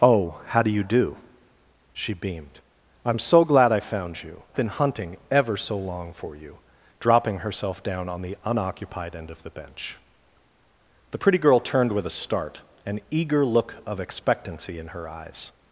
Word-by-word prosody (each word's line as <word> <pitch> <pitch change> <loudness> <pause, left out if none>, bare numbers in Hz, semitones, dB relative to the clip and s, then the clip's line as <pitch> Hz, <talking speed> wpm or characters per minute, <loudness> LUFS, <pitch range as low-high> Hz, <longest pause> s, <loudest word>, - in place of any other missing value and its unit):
"Oh, 110 -8 +6
how 115 - +4
do 110 - +2
you 105 -1 +1
do?" 120 +6 +2 0.8
she 105 - -4
beamed. 85 -6 -9 0.4
"I'm 115 -1 +1
so 165 +10 +7
glad 135 -6 +7
I 110 - +4
found 90 -6 -6
you! 80 +3 -16
Been 115 -6 0
hunting 110 - -2
ever 130 -7 +3
so 105 - -2
long 90 -3 -7
for 80 - -11
you," 75 0 -17 0.4
dropping 115 -4 +4
herself 100 -3 -4
down 90 -2 -4
on 90 0 -6
the 90 +2 -8
unoccupied 95 -5 -4
end 80 -1 -12
of 80 0 -16
the - - -12
bench. - - -10 1.1
The - - -6
pretty 190 -2 +5
girl 145 -6 +7
turned 125 -1 +2
with 105 -2 -1
a - - -3
start, - - -4 0.2
an 105 +1 -5
eager 150 -2 +2
look 115 -2 +1
of - - -6
expectancy 85 - -3
in 80 0 -11
her 85 -2 -10
eyes. 80 +1 -9
105 Hz, 170 wpm, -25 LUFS, 90-120 Hz, 1.1 s, so